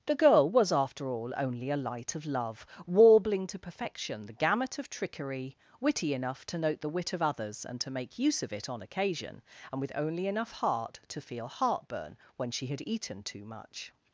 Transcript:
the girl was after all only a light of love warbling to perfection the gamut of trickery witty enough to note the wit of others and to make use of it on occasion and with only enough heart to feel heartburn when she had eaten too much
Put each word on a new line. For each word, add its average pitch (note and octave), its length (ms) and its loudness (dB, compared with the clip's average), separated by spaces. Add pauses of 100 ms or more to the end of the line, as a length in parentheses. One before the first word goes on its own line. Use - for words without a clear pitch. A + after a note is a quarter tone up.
the D4 80 2
girl G#3+ 340 8
was G#3 220 4
after C#3 400 0
all A#2+ 260 -4
only B2+ 320 -2
a C#3+ 80 0
light B2 380 -6
of D3+ 100 -6
love B2 400 -4 (220)
warbling G3+ 600 8
to F#3 120 -10
perfection - 680 -8
the G#2+ 80 -12
gamut G#3 460 0
of C#4 100 -10
trickery C3+ 680 -6 (260)
witty F#3+ 320 2
enough B2+ 320 -4
to F3 120 -6
note D#3 220 0
the D3+ 100 -4
wit F3 220 -4
of E3+ 100 -2
others A2 440 -2
and A#2+ 160 -8
to - 80 -6
make B2+ 280 -8
use C#4+ 240 0
of A2+ 120 -6
it G#2 160 -8
on A#2 120 -8
occasion F3 600 -4 (320)
and C3+ 80 -2
with C#3 140 -4
only E3 300 -2
enough G#3+ 260 -2
heart A#2 480 -2 (100)
to D3+ 120 -8
feel A#2 260 -8
heartburn A#2 680 -2 (220)
when B2 120 -4
she B2 180 -6
had C#3 180 -4
eaten G3+ 360 -6
too G#2 220 -10
much - 480 -14 (220)